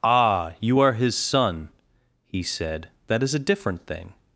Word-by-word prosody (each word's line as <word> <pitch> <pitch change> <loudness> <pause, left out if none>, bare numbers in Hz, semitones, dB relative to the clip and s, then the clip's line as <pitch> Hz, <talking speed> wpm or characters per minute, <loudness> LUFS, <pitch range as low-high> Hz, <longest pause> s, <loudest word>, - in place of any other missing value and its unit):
"Ah, 100 -9 +4
you 125 +4 +3
are 135 -1 +6
his 120 -1 0
son!" 100 - 0 0.6
he 95 - -6
said; 80 -1 -5 0.2
"that 110 +3 0
is 135 +2 0
a 150 - 0
different 140 - -2
thing." - - -11
115 Hz, 165 wpm, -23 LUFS, 85-135 Hz, 0.6 s, are